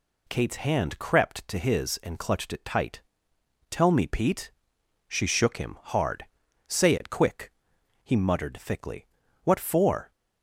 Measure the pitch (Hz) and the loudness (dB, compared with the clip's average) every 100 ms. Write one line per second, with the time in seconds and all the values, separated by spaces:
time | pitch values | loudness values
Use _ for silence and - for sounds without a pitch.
0 | _ _ _ - 120 - 135 156 80 - | _ _ _ -2 -2 -2 -2 0 0 -4
1 | - 165 - - - 90 127 92 65 - | 2 4 4 -6 -8 -4 0 0 0 -6
2 | 87 82 - 98 - - - 113 62 - | -8 -8 -2 -2 -2 -10 -2 -2 -2 -10
3 | _ _ _ _ _ _ _ - 175 156 | _ _ _ _ _ _ _ 2 4 4
4 | - - 117 - - _ _ _ _ _ | 2 0 -2 -2 -10 _ _ _ _ _
5 | _ - 98 - - - 60 - - 107 | _ -4 -2 2 0 0 -10 -10 -2 0
6 | 71 - - _ _ _ _ - 180 135 | 0 -4 -14 _ _ _ _ 2 2 2
7 | - - 131 - - _ _ _ _ _ | -4 0 0 0 -20 _ _ _ _ _
8 | - 117 95 87 73 - - - - 55 | 0 2 2 0 -2 -10 -8 -8 -8 -12
9 | _ _ _ _ - 185 - 165 190 80 | _ _ _ _ 0 0 0 2 2 0
10 | - _ _ _ | -8 _ _ _